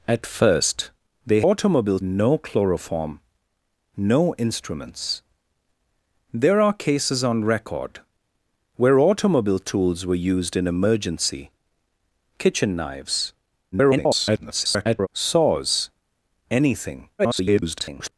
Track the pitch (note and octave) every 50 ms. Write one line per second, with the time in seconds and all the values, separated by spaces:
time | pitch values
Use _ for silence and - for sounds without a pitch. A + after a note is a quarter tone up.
0 | _ - A#2 A2+ - - - - A#2+ G#2+ F2 D2 - - - - - - _ _
1 | _ _ _ _ _ - G#2+ G#2+ B2 F3+ G#3 - - G#3 F3 C3+ G#2 G2+ F#2+ F2+
2 | F#2+ F#2 F#2 G2 G#2+ A#2+ D#3 D3+ - - - A2 G2+ F#2+ F2 D#2+ - - E2+ E2
3 | D#2+ D#2 D2 - _ _ _ _ _ _ _ _ _ _ _ _ _ _ _ -
4 | G2 G2+ A#2 D3 F3 E3+ - - A#2 A2+ G#2+ - - - E2 D2 C2 - - -
5 | - - - - _ _ _ _ _ _ _ _ _ _ _ _ _ _ _ _
6 | _ _ _ _ _ _ - A#2 C3 E3 G3 G#3+ G#3+ G#3 G#3 - - D3+ C#3+ C#3+
7 | - - C#3 B2+ B2+ B2 A2+ A2+ G#2+ A2 A2 G#2+ - - E2+ C2+ C2 - _ -
8 | _ _ _ _ _ _ _ _ _ _ _ _ _ _ _ - A#2+ B2+ C#3 C3+
9 | C#3+ F3+ G#3 - - G3+ E3+ C3 G#2 G#2 F#2+ F#2+ - - - G2+ F#2 F2+ F2 F2
10 | F#2+ F2+ F2+ F2 F2 F#2 F#2 F#2 F2 E2+ - F#2 F2+ F2 F2 F2 F#2+ G#2+ A2+ G#2+
11 | G2+ F#2+ E2 D2+ - - - C#2 C#2 - _ _ _ _ _ _ _ _ _ _
12 | _ _ _ _ _ _ _ _ - F#3+ - - C3 G#2+ F2+ E2+ D#2+ C#2 C2+ C2+
13 | C2 - - - - - _ _ _ _ _ _ _ _ F#2 F#2+ C3+ C#3 B2+ C#3+
14 | - D3+ B2 - - - G#2+ - - A2 - - - - - G2+ - A2 A#2 -
15 | G2 - _ - - - - E3+ D#3+ B2 E2+ C#2+ C2+ - - - - - _ _
16 | _ _ _ _ _ _ _ _ _ _ A#2 B2+ D3 C#3+ A2 - - - C#2 C2
17 | - _ _ - - - - - F#2+ F#2+ G2+ G2+ E2 E2 D#2+ - - D#2 C#2+ C2+
18 | - - _